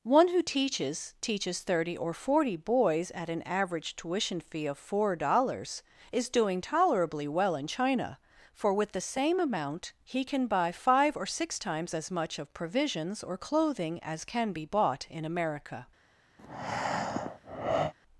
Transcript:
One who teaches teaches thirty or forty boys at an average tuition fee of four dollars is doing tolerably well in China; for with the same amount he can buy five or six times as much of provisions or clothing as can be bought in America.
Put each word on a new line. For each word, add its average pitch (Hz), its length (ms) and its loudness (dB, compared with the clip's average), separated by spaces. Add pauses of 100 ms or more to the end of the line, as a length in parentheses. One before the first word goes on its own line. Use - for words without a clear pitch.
One 302 260 8
who 349 120 4
teaches 262 800 -2
teaches 196 380 -2
thirty 170 360 0
or 165 160 -2
forty 269 440 2
boys 175 560 2
at 170 180 -6
an 165 140 -4
average 175 520 -2
tuition 175 460 -4
fee 156 240 -6
of 139 140 -4
four 202 360 0
dollars 156 680 0 (280)
is 247 160 -2
doing 202 320 2
tolerably 180 680 2
well 170 280 2
in 143 120 -4
China; 247 500 0 (380)
for 202 180 2
with 208 200 0
the 185 80 -2
same 302 380 0
amount 175 540 -2 (100)
he 262 220 -2
can 262 220 0
buy 180 260 2
five 269 460 4
or 196 80 -4
six - 340 -4
times 170 340 -4
as 160 160 -4
much 170 280 -4
of 151 160 -10
provisions 185 680 -2
or 180 140 -6
clothing 262 680 0
as 156 220 -8
can 226 300 -2
be 160 100 -6
bought 175 460 0
in 156 160 -6
America. 156 600 -4 (2250)